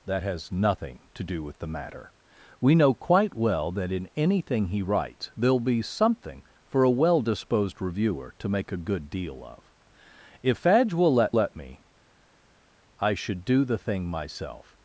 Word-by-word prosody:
'That 95 -1 -3
has 90 -4 -6
nothing 100 +1 -1
to - - -8
do 85 -3 -6
with 75 -1 -11
the - - -9
matter. 80 -2 -10 0.5
We 135 +5 +6
know 145 -5 +6
quite 185 - +3
well 110 -6 0
that 95 -1 -4
in 95 0 -4
anything 150 - +1
he 100 +3 -2
writes 100 +2 -3
there'll 125 +2 +3
be 120 -1 0
something 225 - -1 0.2
for 130 -1 +2
a 130 - +6
well 160 +6 +4
disposed 105 -4 -2
reviewer 95 - -3
to - - -6
make 100 0 -3
a 85 -3 -6
good 85 -8 -4
deal 85 -9 -8
of. - - -20 0.7
If 125 -2 +2
Fadge 220 +4 +5
will 165 -4 +4
let 120 - +3
let - - +1
me, 65 -1 -16 1.2
I - - +2
should 90 -3 -6
do 130 +5 +4
the 120 -4 -2
thing 95 -5 -4
myself. 80 -4 -9
105 Hz, 175 wpm, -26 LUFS, 90-130 Hz, 1.2 s, We